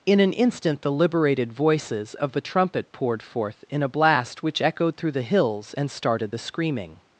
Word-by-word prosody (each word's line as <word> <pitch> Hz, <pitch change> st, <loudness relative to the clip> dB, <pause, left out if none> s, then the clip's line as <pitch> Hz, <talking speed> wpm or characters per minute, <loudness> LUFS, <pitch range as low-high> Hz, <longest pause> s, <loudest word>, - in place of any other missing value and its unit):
In 200 Hz, +1 st, +5 dB
an 195 Hz, -2 st, +5 dB
instant 195 Hz, -, +1 dB
the 145 Hz, -, -1 dB
liberated 145 Hz, -6 st, +2 dB
voices 140 Hz, -7 st, 0 dB
of 145 Hz, -1 st, -3 dB
the 145 Hz, -, -2 dB
trumpet 185 Hz, +3 st, 0 dB
poured 120 Hz, -5 st, -3 dB
forth 110 Hz, -3 st, -6 dB
in 145 Hz, +1 st, -2 dB
a 140 Hz, -, 0 dB
blast 150 Hz, -3 st, +3 dB
which 155 Hz, -1 st, -1 dB
echoed 165 Hz, +1 st, +1 dB
through 160 Hz, -3 st, -3 dB
the 135 Hz, -, -1 dB
hills 115 Hz, -, 0 dB
and 140 Hz, 0 st, -3 dB
started 115 Hz, -2 st, -2 dB
the 115 Hz, -, -7 dB
screaming. 120 Hz, -, -5 dB
145 Hz, 190 wpm, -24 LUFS, 115-165 Hz, -, In